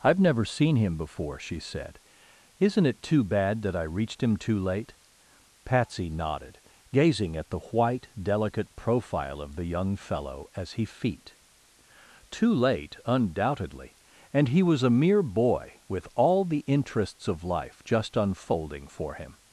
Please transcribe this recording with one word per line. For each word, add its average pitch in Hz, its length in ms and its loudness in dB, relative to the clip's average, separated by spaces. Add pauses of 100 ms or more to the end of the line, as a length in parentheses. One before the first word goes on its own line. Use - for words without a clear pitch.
"I've 170 160 4
never 143 260 4
seen 151 320 2
him 95 200 2
before," 76 400 -6
she 85 220 -8
said. - 400 -12 (600)
"Isn't 196 280 4
it - 160 0
too 151 200 4
bad 101 380 2
that 98 140 -2
I 85 80 -2
reached 90 400 -4
him 113 120 2
too 107 240 -2
late?" 95 360 -4 (680)
Patsy 117 460 0
nodded, 78 500 -6 (320)
gazing 113 460 2
at 78 140 -8
the 90 80 -6
white, 117 500 -2 (120)
delicate 104 540 -2
profile 76 680 -4
of 73 140 -12
the 87 100 -6
young 90 300 -2
fellow 73 600 -8
as 92 180 -10
he 113 120 -4
feet. - 500 -8 (960)
Too 226 220 2
late, 117 520 0
undoubtedly; 101 880 -2 (380)
and 143 140 4
he 160 160 4
was 165 180 4
a 127 80 4
mere 165 320 6
boy, 113 640 0
with 92 280 -6
all 185 300 4
the 156 200 -2
interests 135 640 0
of 82 160 -4
life 85 400 -6
just 110 340 0
unfolding 80 680 -2
for 71 300 -10
him. 65 220 -16 (160)